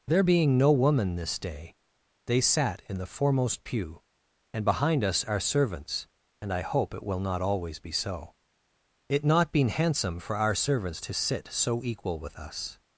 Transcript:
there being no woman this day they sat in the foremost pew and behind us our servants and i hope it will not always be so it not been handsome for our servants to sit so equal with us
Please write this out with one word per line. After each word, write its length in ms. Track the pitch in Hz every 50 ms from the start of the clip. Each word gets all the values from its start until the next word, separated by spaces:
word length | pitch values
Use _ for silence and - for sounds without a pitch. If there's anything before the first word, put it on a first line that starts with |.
| _
there 160 | - 156 190
being 360 | 190 170 175 170 160 143 131
no 140 | 127 131 147
woman 440 | 151 127 127 147 151 127 101 92 87
this 240 | 87 85 - - -
day 360 | - 90 76 73 85 - - _ _ _ _ _ _ _ _ _ _
they 140 | - 120 127
sat 420 | 123 - - 156 139 110 92 - _
in 120 | - 98 92
the 80 | 92
foremost 560 | - - - 143 143 139 131 127 120 - - _
pew 400 | - - 113 90 78 78 - _ _ _ _ _ _ _ _ _ _ -
and 120 | 110 104
behind 400 | 104 98 90 139 160 165 139 107
us 200 | 98 92 - -
our 140 | - 107 98
servants 680 | - - - 143 143 113 90 71 71 - - - - _ _ _ _ _ _ _
and 120 | 110 101 92
i 80 | 90
hope 340 | 87 - - 143 104 - -
it 80 | - -
will 160 | 101 95 92
not 220 | 98 95 92 90
always 380 | 90 98 101 95 87 82 78 -
be 120 | - 85
so 440 | 78 - - 104 92 80 80 - _ _ _ _ _ _ _ _ _ _ _ _ _ _ _ _
it 160 | 139 147 151
not 260 | 147 156 170 170 -
been 180 | - 151 139 113
handsome 500 | - - 165 170 143 - - 95 85 87
for 160 | - - 107
our 200 | 104 107 107 104
servants 460 | - - 143 143 123 95 90 82 -
to 120 | - - -
sit 360 | - - - 131 104 - -
so 320 | - - - 127 120 120 127
equal 360 | 123 113 - _ 95 82 78
with 180 | 78 76 -
us 420 | - 80 82 - - - - - _ _ _ _